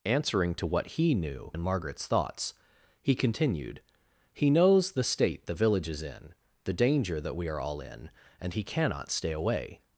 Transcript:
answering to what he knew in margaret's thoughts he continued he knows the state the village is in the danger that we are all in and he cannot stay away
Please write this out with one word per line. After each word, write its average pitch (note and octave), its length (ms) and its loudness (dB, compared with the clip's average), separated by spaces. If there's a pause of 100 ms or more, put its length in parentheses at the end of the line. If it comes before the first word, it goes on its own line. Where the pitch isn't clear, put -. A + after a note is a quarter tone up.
answering G2 520 2
to - 100 -4
what E2+ 220 0
he E3 260 2
knew D2 400 -4
in E2 80 -6
margaret's E2+ 480 -4
thoughts - 460 -2 (480)
he C3+ 120 2
continued A2 680 0 (520)
he D3 160 2
knows F3+ 420 6
the B2+ 120 0
state - 420 0
the F2 80 -4
village G2 340 2
is D#2 140 -6
in C#2+ 320 -12 (300)
the F#2 100 -2
danger A#2+ 480 2
that D2+ 140 -4
we F2 120 -4
are D2+ 120 -4
all D2 200 -4
in A#1 300 -14 (300)
and F2+ 140 -4
he G#2 100 -2
cannot G#2+ 480 -2
stay E2 200 -4
away D#2+ 500 -4 (160)